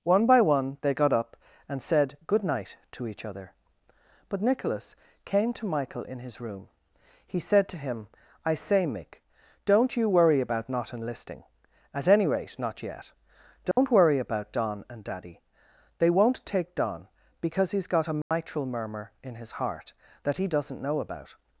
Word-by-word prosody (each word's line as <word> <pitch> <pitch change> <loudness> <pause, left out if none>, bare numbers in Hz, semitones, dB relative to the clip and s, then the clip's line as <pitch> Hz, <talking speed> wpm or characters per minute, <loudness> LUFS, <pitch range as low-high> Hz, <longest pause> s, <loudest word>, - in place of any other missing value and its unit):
One 190 +5 +5
by 255 0 +9
one 140 -7 +2
they 140 -1 +2
got 145 -2 +3
up 115 0 -1 0.3
and 140 -2 -4
said 145 -3 +3
"Good 210 +5 +2
night" 135 - -3
to 120 - -6
each 105 - -9
other. 100 -3 -10 0.8
But 195 - -4
Nicholas 255 +4 -1 0.3
came 210 +4 +1
to 225 -2 -5
Michael 145 -7 -3
in 130 -1 -10
his 125 -1 -8
room. 100 -5 -9 0.6
He 180 - -3
said 200 +3 +5
to 180 - +1
him: 125 -7 -6 0.4
"I 160 0 +1
say, 195 +2 +3
Mick, 100 - -8 0.4
don't 225 +6 +4
you 230 -3 +2
worry 165 -7 +6
about 115 -1 -3
not 125 -2 -3
enlisting. 120 -1 -6 0.5
At 140 +4 -2
any 205 +2 +7
rate, - - -2
not - - -5
yet. - - -10 0.5
Don't 265 +1 +2
worry 175 - +7
about 110 -5 -4
Don 105 -3 -3
and 120 -3 -13
Daddy. 90 -3 -9 0.6
They 170 - +5
won't 205 +8 +4
take 180 -3 -1
Don 90 - -3 0.3
because 170 +3 0
he's 195 -3 0
got 165 -3 +1
a 155 - -2
mitral 155 -1 -3
murmur 110 -3 -6
in 130 -3 -11
his 115 -1 -5
heart - - -5 0.3
that 145 +2 -1
he 190 +1 0
doesn't 150 -4 -2
know 150 +2 -1
about. - - -9
145 Hz, 175 wpm, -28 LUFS, 120-190 Hz, 0.8 s, by